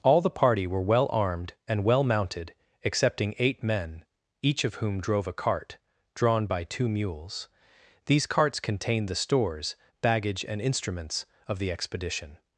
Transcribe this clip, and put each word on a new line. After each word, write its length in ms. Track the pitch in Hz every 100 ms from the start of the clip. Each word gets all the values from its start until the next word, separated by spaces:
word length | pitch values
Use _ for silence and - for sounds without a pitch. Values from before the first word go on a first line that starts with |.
All 160 | 131 160
the 120 | 175
party 340 | - 131 107
were 160 | 92 95
well 260 | 92 117 139
armed 420 | 110 98 87 87 _ -
and 160 | 104
well 200 | 98 127
mounted, 500 | 135 107 95 85 82 _ _ _
excepting 520 | 110 - 127 - 104 -
eight 240 | 127 131
men, 420 | 110 107 82 80 _ _ _ _
each 220 | 139 143
of 120 | 117
whom 240 | - 110 98
drove 280 | 90 104 95
a 60 |
cart, 440 | - 117 85 - - _ _ _
drawn 320 | - 120 113 104
by 160 | 92
two 260 | 85 - 120
mules. 580 | 107 104 78 87 - - _ _ _ - _ -
These 180 | 147
carts 340 | - - 151 -
contained 480 | - 101 - 113 101
the 80 |
stores, 600 | 90 - 139 101 78 78 - _ _
baggage 420 | 120 113 104 95 -
and 120 | 107
instruments 680 | 127 131 - 90 82 - - _ -
of 100 | 98
the 140 | 95
expedition. 680 | 85 - 95 87 - 73 78 _